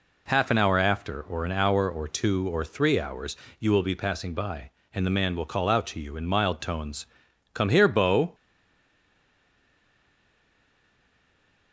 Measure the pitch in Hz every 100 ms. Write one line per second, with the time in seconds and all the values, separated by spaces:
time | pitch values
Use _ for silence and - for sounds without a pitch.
0 | _ _ - 135 127 113 101 92 98 98
1 | - 71 - 85 85 95 98 98 95 82
2 | 76 - 107 95 92 82 76 - 151 117
3 | 69 65 69 - - - 110 101 90 92
4 | 98 92 90 82 104 76 69 _ _ 98
5 | 92 98 95 85 80 98 90 113 - 85
6 | 73 78 85 101 101 82 - 82 76 76
7 | - _ _ _ _ - 101 151 202 104
8 | 92 101 170 - _ _ _ _ _ _
9 | _ _ _ _ _ _ _ _ _ _
10 | _ _ _ _ _ _ _ _ _ _
11 | _ _ _ _ _ _ _